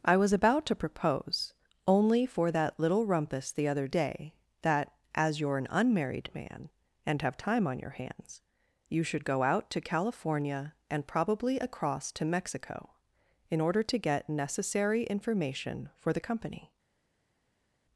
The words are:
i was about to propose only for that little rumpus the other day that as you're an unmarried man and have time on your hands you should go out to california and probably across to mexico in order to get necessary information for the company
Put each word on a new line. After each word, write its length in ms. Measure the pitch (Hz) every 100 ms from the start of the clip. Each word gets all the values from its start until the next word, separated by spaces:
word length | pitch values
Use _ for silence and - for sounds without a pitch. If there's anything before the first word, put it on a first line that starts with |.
i 140 | - 185
was 160 | 202
about 320 | 196 220 285
to 100 | -
propose 760 | 190 160 - 165 135 - - - _ _ _ -
only 380 | 190 214 233
for 240 | 254 - 170
that 280 | 160 156 -
little 260 | 160 196
rumpus 460 | 220 170 151 135 -
the 160 | - 147
other 200 | 143 139
day 480 | 175 143 - 151 _ _ _
that 300 | 165 147 - _ _
as 260 | - 156 151
you're 200 | 143 135
an 80 | 127
unmarried 600 | 180 247 202 131 - -
man 360 | 151 - - - _ _ _
and 160 | - 151
have 160 | 143 -
time 300 | - 233 165
on 100 | 127
your 140 | -
hands 500 | - 127 - - - _ _ _ _ _
you 140 | 160
should 220 | 156 151
go 180 | 147 135
out 280 | 131 185 -
to 100 | -
california 920 | - 160 208 - 160 147 143 139 147 _ _
and 160 | 151 147
probably 520 | 165 165 214 247 262
across 540 | 247 - 151 139 -
to 120 | -
mexico 680 | 160 175 - 131 - - - _ _ _ _ _ _
in 100 | 160
order 220 | 160 208
to 160 | 220 240
get 320 | 160 143 -
necessary 720 | 151 143 - 190 202 202 220
information 840 | - 202 240 214 143 135 - 131 131 _
for 180 | 165
the 60 | 160
company 520 | - 233 - - - _ _ _ _ _ _ _ _ _ _ _ _